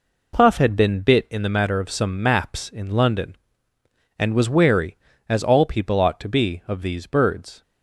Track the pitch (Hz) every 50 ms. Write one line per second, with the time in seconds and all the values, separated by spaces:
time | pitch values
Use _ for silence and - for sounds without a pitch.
0 | _ _ _ _ _ _ - - 240 233 - - 139 113 104 101 107 101 101 95
1 | 95 - 127 117 - _ 113 107 104 101 101 104 104 98 98 95 95 - - -
2 | 117 98 92 95 107 127 123 101 - - - - - - - 113 98 95 101 113
3 | 127 123 110 98 - - 92 _ _ _ _ _ _ _ _ _ _ _ _ _
4 | _ _ _ - 104 110 110 120 120 117 135 170 170 147 110 92 80 78 - _
5 | _ _ _ _ _ - 113 107 - - 127 139 156 - - 113 95 - 104 98
6 | 92 87 85 _ - 101 107 139 120 92 85 87 _ - 104 92 95 92 87 87
7 | 82 - - 143 131 98 82 92 90 - - - _ _ _ _